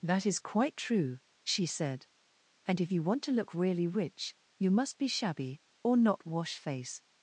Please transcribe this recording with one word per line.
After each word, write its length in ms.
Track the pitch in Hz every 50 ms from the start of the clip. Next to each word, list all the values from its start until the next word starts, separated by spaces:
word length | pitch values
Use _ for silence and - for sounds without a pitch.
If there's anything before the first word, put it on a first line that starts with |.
| -
"That 220 | 165 185 190 -
is 140 | 214 170 -
quite 360 | _ - - 208 254 311 _
true," 440 | - - - 233 202 156 127 127 131 _ _ _ _ _
she 220 | - - - 180
said. 420 | 156 - - 160 139 131 131 - _ _ _ _ _ _ _ _ _ _ _ _
"And 140 | - 185 175
if 120 | 180 165
you 120 | 190 170 151
want 200 | 170 220 285 -
to 80 | -
look 220 | 262 233 202 - -
really 340 | 165 180 185 180 175 175
rich, 480 | 170 180 220 175 - _ - - - - _ _ _ _
you 140 | _ 190 185
must 260 | 190 226 269 269 -
be 100 | _ 277
shabby, 540 | 247 - - 240 185 151 - 135 127 131 - _ _ _ _ -
or 140 | 240 247
not 280 | 247 233 220 - - -
wash 320 | 165 160 165 165 - -
face. 460 | - - 156 135 127 123 - - - _ _ _ _